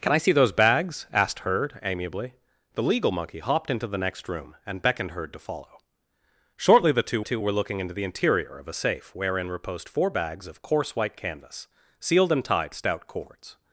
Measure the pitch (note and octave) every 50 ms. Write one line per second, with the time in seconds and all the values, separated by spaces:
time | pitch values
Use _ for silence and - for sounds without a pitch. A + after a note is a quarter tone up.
0 | - - C#3+ D#3 - F#3+ D#3 D3 C3 G#2+ - - A2 A2+ A#2+ C#3+ F#3 F3+ D#3 -
1 | - - - A2+ G2 - - - - F#2+ F#2 G2+ C3 C#3+ - - - G2 F#2 F2+
2 | F2+ F2 - G2 A#2 B2+ - _ _ _ _ _ _ _ _ - A2+ D3 A3+ B3
3 | F3+ A#2 F#2 E2+ E2 - - D#2+ E2 A2 C#3+ D#3+ - - C3 A2+ B2 G#2 G2+ F#2+
4 | F#2 F#2 - - - - F2+ D#2+ C#2 D2 D#2 _ _ G#2 F#2+ F#2+ - B2 C3 -
5 | - F2+ E2+ F2 E2 D2+ - E2 - - F2 D2 C#2 _ - - _ _ _ _
6 | _ _ _ _ _ _ _ _ _ _ _ - - - G#3 B3 A#3 D#3+ C3 A#2+
7 | - - - A2 G#2 - B2+ A2 G#2 G#2 G2+ G#2 G2+ - G#2 G2 F#2 F2 F2 G2+
8 | G2 F#2 - - - D#3+ A2 F2+ D2+ - - C#2+ C#2 D#2 D#2+ - - A#2+ F2+ -
9 | - - - F2+ F#2+ F#2+ F#2 F#2 F2+ F2+ F2+ F2 - - F2+ E2+ - - _ D3
10 | F3+ G3 C3+ F#2+ E2+ D#2+ E2 G2+ F2 F2 D#2 - - - D#3 D3+ C#3 - - A#2
11 | G#2+ G#2+ - - - F2 D#2+ D2 C2+ - - - - _ _ _ _ _ _ _
12 | - - D#3+ F3+ F#3 E3+ D#3+ C#3 - - G#2+ E2+ D#2+ C#2+ - - - G2 E2+ E2
13 | - - - F2+ D#2 - - _ - - - _ _ _